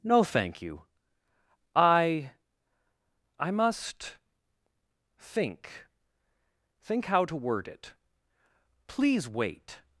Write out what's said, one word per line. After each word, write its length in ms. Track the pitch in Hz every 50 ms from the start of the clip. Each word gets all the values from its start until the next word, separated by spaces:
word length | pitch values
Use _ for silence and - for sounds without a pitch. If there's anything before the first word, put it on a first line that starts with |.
| -
"No, 200 | 220 240 240 202
thank 380 | - - 123 98 87 82 -
you. 240 | 90 82 78 78 - _ _ _ _ _ _ _ _ _ _ _ _ _ _ _ _ _ _
I 580 | 156 170 170 170 170 165 165 165 156 139 135 _ _ _ _ _ _ _ _ _ _ _ _ _ _ _ _ _ _ _ _ _ -
I 120 | 143 170
must 680 | 196 214 226 233 - - - - - _ - - - _ _ _ _ _ _ _ _ _ _ _ _ _ _ _ _ _ _ _ _
think 720 | _ - - - 226 180 110 85 _ - - - - - _ _ _ _ _ _ _ _ _ _ _ _ _ _ _ _ _ _ _
think 260 | _ - 220 247 -
how 200 | - 202 180 185
to 100 | 147 160
word 320 | 147 120 123 117 101 92
it. 260 | - - - - - - _ _ _ _ _ _ _ _ _ _ _ _ _ _ _ _ _ _
Please 420 | - - - 269 285 262 220 131 120
wait." 520 | 107 117 113 92 78 - _ - - - _ _ _ _